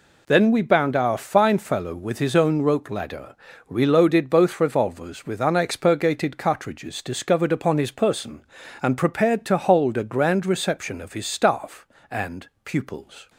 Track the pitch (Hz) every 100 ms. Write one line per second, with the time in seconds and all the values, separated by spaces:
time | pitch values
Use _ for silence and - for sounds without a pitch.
0 | _ _ _ 151 220 233 160 170 143 135
1 | 123 107 - 196 214 208 - 113 87 87
2 | 101 117 139 165 156 151 143 147 - 101
3 | 78 76 65 - - - _ 101 139 151
4 | 170 165 135 165 175 - 156 143 104 87
5 | 87 - - 107 135 175 170 - 175 160
6 | 165 151 151 - 170 151 - 80 - -
7 | - 123 - 170 165 160 170 151 131 -
8 | 220 - - 76 _ - - - 131 131
9 | 165 - 220 226 - 185 - 175 135 117
10 | 107 123 151 190 185 180 - 156 - 87
11 | 95 110 - - 208 - - - _ _
12 | _ 117 90 85 - _ - 151 - 69
13 | - - -